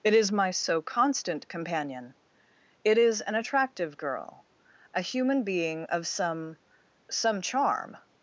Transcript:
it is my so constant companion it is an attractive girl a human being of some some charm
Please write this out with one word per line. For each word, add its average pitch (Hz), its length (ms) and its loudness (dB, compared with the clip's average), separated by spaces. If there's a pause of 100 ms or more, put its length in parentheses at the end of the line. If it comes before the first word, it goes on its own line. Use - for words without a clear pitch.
it 214 120 4
is 214 160 4
my 196 180 2
so 170 320 0
constant 240 640 0
companion 147 680 -6 (680)
it 214 120 6
is 226 240 4
an 208 140 -4
attractive 226 600 -2
girl - 500 -8 (480)
a 185 60 2
human 254 420 0
being 165 440 -2
of 170 200 -2
some 160 500 -4 (540)
some 208 320 0
charm 240 540 0 (260)